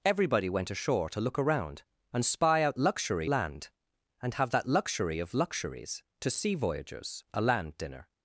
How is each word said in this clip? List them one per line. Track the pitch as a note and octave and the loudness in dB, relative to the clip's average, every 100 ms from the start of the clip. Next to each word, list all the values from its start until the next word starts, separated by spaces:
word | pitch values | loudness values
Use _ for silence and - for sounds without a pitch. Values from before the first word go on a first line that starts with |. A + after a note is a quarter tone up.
Everybody | F#3+ G3+ F3+ A2+ F#2 | 2 2 4 4 4
went | F#2 F2+ | 0 0
ashore | G2 - A#2 D#2+ | -2 0 2 0
to | - | -2
look | A#2 C3+ | -2 2
around, | C#3 D3+ D#2+ C#2+ _ _ _ | 2 2 -2 -10 _ _ _
and | B2 | -2
spy | A#2+ - D#3+ D#3+ | 0 2 4 6
out | D3+ B2+ | 4 4
luxury | D3+ - - F2+ D#2+ | 0 0 -2 0 2
land, | C#3 E2 C#2+ - _ _ _ _ _ | 0 -2 -6 -14 _ _ _ _ _
and | B2 | -4
have | A#2 B2+ | 0 0
that | B2 - | 0 2
luxury | D#3+ - - F2+ D#2+ | 0 0 -2 -2 -2
of | F2 | -2
luxuries | B2+ E3+ - D2+ B1+ - - _ _ | -2 -2 -4 -6 -8 -10 -12 _ _
to | C3+ | -4
sea | - G#3+ | -2 -2
voyagers | F#3 G2+ D2 - A#1+ - - _ | 0 0 -2 -6 -12 -12 -14 _
a | - | 0
land | A2+ A#2 D#2+ - | 2 2 -2 -8
dinner. | D2+ C2 - _ | -8 -8 -18 _